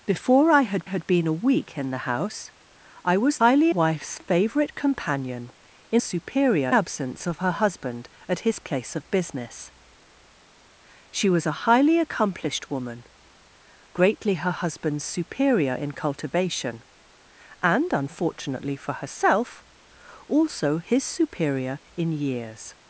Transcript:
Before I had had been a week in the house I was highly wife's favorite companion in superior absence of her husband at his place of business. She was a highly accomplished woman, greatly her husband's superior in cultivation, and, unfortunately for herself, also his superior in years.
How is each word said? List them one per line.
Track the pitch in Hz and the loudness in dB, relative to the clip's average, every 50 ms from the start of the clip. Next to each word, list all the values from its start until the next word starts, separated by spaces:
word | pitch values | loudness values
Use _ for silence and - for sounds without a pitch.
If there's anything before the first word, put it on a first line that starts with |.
| _ | _
Before | - 190 - - - 254 269 302 330 | -2 -4 -2 4 4 6 6 6 6
I | 311 285 262 | 6 6 4
had | 190 196 190 - | 2 -2 -4 -4
had | 180 185 185 170 | -4 -6 -6 0
been | - 180 175 160 | 2 2 4 4
a | 160 156 | 2 0
week | 165 214 269 269 - - - - 143 | 2 2 2 2 2 0 -4 -6 -6
in | 135 135 | -4 -4
the | 131 127 - | -4 -4 -2
house | 143 120 123 170 214 - - - - _ _ _ _ _ - - - - - - | -2 -2 -2 -2 -4 -6 -12 -16 -18 _ _ _ _ _ -20 -20 -20 -20 -6 0
I | 180 180 | 0 2
was | 196 226 285 285 - | 4 2 2 2 4
highly | 226 240 269 285 320 330 | 4 6 6 6 4 4
wife's | 269 180 160 160 160 151 - - - - - | 4 4 2 2 2 -2 -6 -12 -14 -14 -2
favorite | - 180 170 202 226 - 294 294 - - | 0 2 2 2 2 2 0 -2 -2 -4
companion | - - 277 269 - - 202 143 139 131 127 123 120 120 123 - _ _ - - - _ _ | 0 0 0 0 0 -2 -4 -2 -2 -2 -6 -8 -8 -10 -12 -16 _ _ -20 -20 -20 _ _
in | 226 240 | 0 0
superior | - - - 170 - - - 269 277 262 214 156 131 127 | 0 0 -6 -6 -6 -2 0 2 2 4 4 2 2 4
absence | 254 226 175 - - - 143 127 - - - | 2 2 2 0 -6 -6 -6 -6 -6 -6 -6
of | 175 165 - | -6 -4 -2
her | 185 185 | -2 -2
husband | 170 - 214 202 - - - 127 120 120 120 - - - - - | 0 2 0 0 0 -2 -8 -8 -8 -8 -12 -16 -20 -20 -6 -6
at | 185 - - 226 | -6 -2 0 -2
his | 220 - | -2 -2
place | - - 156 131 117 - - | -6 -4 -4 -4 -4 -6 -8
of | 151 - - | -8 -4 -2
business. | - 190 175 - - 131 120 117 - - - - _ - - - - _ _ _ _ _ - _ _ _ _ _ _ _ _ _ _ _ _ - - - - _ | -2 -2 -2 -2 -8 -10 -10 -10 -14 -18 -20 -20 _ -20 -20 -20 -20 _ _ _ _ _ -20 _ _ _ _ _ _ _ _ _ _ _ _ -20 -20 -20 -20 _
She | - - - 196 | -6 0 2 2
was | 180 170 - | 2 2 0
a | 160 147 - - | -2 -6 -2 2
highly | 233 233 254 285 302 330 339 | 4 4 6 6 4 4 2
accomplished | 330 - - - 220 202 175 - - 147 - - - - | 0 -2 0 0 0 0 0 -4 -6 -6 -6 -6 -8 -6
woman, | 147 131 123 120 117 120 120 - _ _ - - _ - _ _ _ _ _ - - _ - _ | -6 -6 -6 -8 -10 -12 -16 -20 _ _ -20 -20 _ -20 _ _ _ _ _ -20 -20 _ -20 _
greatly | _ - 180 202 - _ - 214 190 | _ 2 2 2 2 _ -2 -2 -2
her | 151 156 180 | 0 -2 -4
husband's | 165 - - 165 - - - 156 147 147 - | -4 -2 -4 -6 -6 -4 -4 -4 -2 -2 -6
superior | - - 180 170 _ - - 269 277 254 196 147 131 127 | -6 -6 -6 -6 _ -2 0 2 2 2 2 2 0 -2
in | - 147 147 | -4 -6 -8
cultivation, | 143 - - 151 139 - - 139 - 175 185 180 - - - 127 113 117 - _ _ _ _ _ _ _ _ _ _ - - - - _ | -6 -4 -4 -4 -4 -4 -8 -2 -2 0 0 0 -4 -4 -6 -6 -8 -8 -16 _ _ _ _ _ _ _ _ _ _ -20 -20 -20 -10 _
and, | - 175 175 240 330 359 | 2 2 2 2 2 2
unfortunately | 285 143 139 139 - - 180 156 - - - 147 131 - - 139 139 | 0 0 -2 -4 -4 -2 -4 -2 -2 -4 -8 -6 -6 -4 -4 -6 -6
for | 135 - - 127 | -6 -6 -8 -6
herself, | - 151 - - - - 370 196 202 240 - - - _ _ _ _ _ _ - - - - - - - - | -6 -8 -12 -6 0 2 4 4 4 0 -4 -10 -20 _ _ _ _ _ _ -20 -20 -20 -20 -20 -20 -6 0
also | - 302 320 302 - - - 143 151 170 | 2 2 2 0 -2 -2 -2 0 0 -2
his | 170 - 240 269 - | 0 0 0 0 0
superior | - - - 330 - - - 170 143 139 131 131 127 131 151 _ _ - 175 | -2 -2 -2 -2 -2 0 -2 0 0 0 -2 -2 -4 -6 -8 _ _ -6 -4
in | 165 165 | -2 -2
years. | 160 147 147 139 127 120 117 110 110 - - - - _ _ | 0 -2 -2 -2 -2 -4 -6 -10 -12 -16 -18 -20 -20 _ _